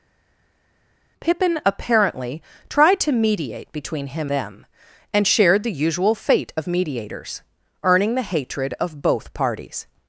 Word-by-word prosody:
Pippin 340 -2 +1
apparently 190 - +1 0.3
tried 335 +7 +5
to 300 - +2
mediate 215 - -1
between 150 -2 -6
him 145 +1 -5
them, 115 -8 -4 0.5
and 205 -1 +3
shared 205 0 +5
the 230 - -1
usual 170 +8 +1
fate - - +1
of 160 - -4
mediators, 150 - -4 0.4
earning 185 +5 +4
the 255 - 0
hatred 135 - -3
of 150 -5 -5
both - - 0
parties. - - -4
180 Hz, 125 wpm, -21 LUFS, 140-220 Hz, 0.5 s, tried